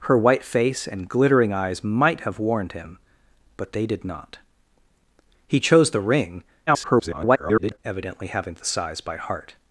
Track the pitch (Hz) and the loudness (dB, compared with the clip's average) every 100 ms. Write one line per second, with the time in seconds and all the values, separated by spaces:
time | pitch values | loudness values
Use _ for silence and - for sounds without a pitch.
0 | - 127 117 131 - 120 123 131 - 101 | 4 4 6 2 0 0 0 -2 -10 -10
1 | 90 120 139 135 110 98 95 92 104 110 | -4 2 4 4 4 0 -4 -4 -2 2
2 | 151 156 - 95 107 113 90 85 82 90 | 2 0 -6 -4 -2 -2 -4 -10 -14 -18
3 | _ _ _ _ _ - 95 104 110 101 | _ _ _ _ _ -10 -8 -4 -4 -4
4 | 92 78 - - _ _ _ _ _ _ | -6 -10 -14 -20 _ _ _ _ _ _
5 | _ _ _ _ _ 139 - 165 156 107 | _ _ _ _ _ -2 6 6 6 2
6 | 101 143 87 90 _ _ - - - 120 | 2 0 0 -10 _ _ -2 -2 4 2
7 | - 73 110 131 - 107 101 - 120 95 | 2 -2 2 2 4 0 0 -6 -8 -6
8 | 92 87 95 101 92 82 - - 82 80 | -8 -10 -6 -6 -6 -8 -6 -4 -4 -8
9 | - 82 - 87 - - _ | -10 -10 -6 -8 -8 -20 _